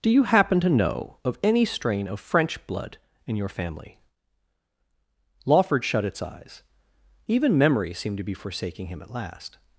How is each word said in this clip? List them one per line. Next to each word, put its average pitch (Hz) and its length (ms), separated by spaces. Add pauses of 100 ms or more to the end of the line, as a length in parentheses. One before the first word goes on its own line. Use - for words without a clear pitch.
Do 226 80
you 254 140
happen 196 380
to 180 80
know - 540
of 123 180
any 233 220
strain 101 440
of 95 120
French - 460
blood 92 320 (280)
in 113 100
your 101 120
family?' 85 520 (1400)
Lawford 147 400
shut 107 200
its 95 180
eyes, 82 400 (640)
even 247 320
memory 117 360
seemed 101 240
to 98 60
be 95 100
forsaking 95 520
him 85 160
at - 80
last. - 480 (200)